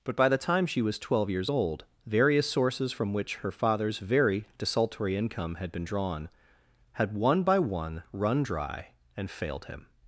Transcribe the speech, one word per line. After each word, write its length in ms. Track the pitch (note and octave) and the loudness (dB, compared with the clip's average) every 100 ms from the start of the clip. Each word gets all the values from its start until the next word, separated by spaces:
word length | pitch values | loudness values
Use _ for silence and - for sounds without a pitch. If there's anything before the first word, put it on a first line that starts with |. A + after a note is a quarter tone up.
But 120 | - | -4
by 140 | A#2+ C3 | 4 4
the 80 | C3+ | 4
time 280 | - F3+ | 2 2
she 160 | F3+ - | 2 0
was 160 | A2 - | 0 -2
twelve 320 | - A#2+ G2+ | 0 0 2
years 220 | F#2 F#2 | 0 0
old 360 | C#3 F2+ D#2 - _ | 0 0 -2 -10 _
various 440 | - G#2+ C#3 D3 C#3+ | -2 4 4 4 2
sources 420 | C#3+ B2+ - C3 | 0 0 0 -6
from 220 | - G#2 | -2 -2
which 220 | G2+ G2+ - | -2 -4 -6
her 140 | G2+ | -6
father's 480 | - A2+ G#2+ G#2+ G#2+ | 0 0 2 0 -4
very 460 | G2 C3 B2 G2 A2 - | 0 4 4 2 -4 -6
desultory 580 | - A#2 A2+ - G2+ | -2 2 0 0 -2
income 400 | G2 A2+ - E2+ | 0 -2 -4 -6
had 160 | E2 F#2 | -6 -6
been 140 | F2 | -6
drawn 440 | E2+ G2+ F#2+ D2+ D#2 _ _ _ _ _ _ | -4 -2 -2 -4 -8 _ _ _ _ _ _
had 200 | - G#2 | -2 -2
one 300 | G#2 A#2 E3+ | 2 2 4
by 160 | F#3 G3 | 4 2
one 440 | C#3 F2+ D#2+ D#2+ - | 2 -2 -4 -6 -8
run 300 | G2+ G#2 C#3 | -2 0 2
dry 480 | C#3 E2 C#2+ - - _ _ | 0 -2 -4 -8 -12 _ _
and 140 | - F#2+ | -8 -8
failed 360 | - D#2+ C#2 | -6 -6 -6
him. 240 | - - - _ | -10 -14 -16 _